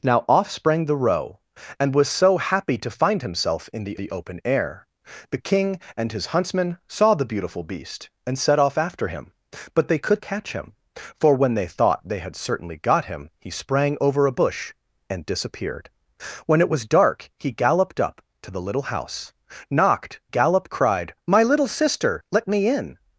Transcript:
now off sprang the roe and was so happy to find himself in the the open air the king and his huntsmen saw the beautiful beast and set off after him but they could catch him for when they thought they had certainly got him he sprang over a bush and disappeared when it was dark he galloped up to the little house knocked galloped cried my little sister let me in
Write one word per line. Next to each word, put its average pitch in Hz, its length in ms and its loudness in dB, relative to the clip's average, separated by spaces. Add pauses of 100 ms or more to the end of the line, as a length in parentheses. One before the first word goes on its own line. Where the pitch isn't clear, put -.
now 123 240 2
off 175 220 4
sprang 160 360 0
the 147 100 0
roe 92 460 0 (380)
and 139 140 2
was 143 160 4
so 185 300 4
happy 190 360 0
to 117 140 -6
find 180 320 0
himself 85 500 -4
in 110 120 -6
the 101 160 -6
the 98 160 -8
open 87 340 -8
air 95 400 -2 (460)
the 135 100 -6
king 196 380 0 (180)
and 113 140 -4
his 104 160 -6
huntsmen 180 500 -2 (100)
saw 214 280 4
the 139 100 0
beautiful 92 380 -4
beast 80 480 -12 (120)
and 131 140 -4
set 147 220 2
off 143 180 2
after 156 300 -4
him 80 240 -10 (420)
but 156 140 2
they 165 100 2
could - 260 0
catch - 320 -10
him - 220 -10 (200)
for - 380 2
when 127 220 2
they 101 100 0
thought 98 420 0
they 98 120 -4
had 87 160 -10
certainly 85 420 -6
got 143 280 0
him 76 340 -10
he - 100 -14
sprang 143 500 -2
over 139 280 2
a 127 100 -2
bush - 380 -2 (340)
and 90 160 -6
disappeared - 640 -8 (560)
when 160 160 4
it 175 80 4
was 127 160 -2
dark 156 540 2
he 139 120 -4
galloped 156 480 2
up - 220 -2 (220)
to - 80 -14
the 92 100 -6
little 117 320 -6
house - 400 -8 (380)
knocked 147 540 0
galloped 165 480 0
cried 95 420 0 (140)
my 208 160 4
little 277 240 2
sister - 640 -2
let 220 160 0
me 202 180 0
in 214 320 -2 (200)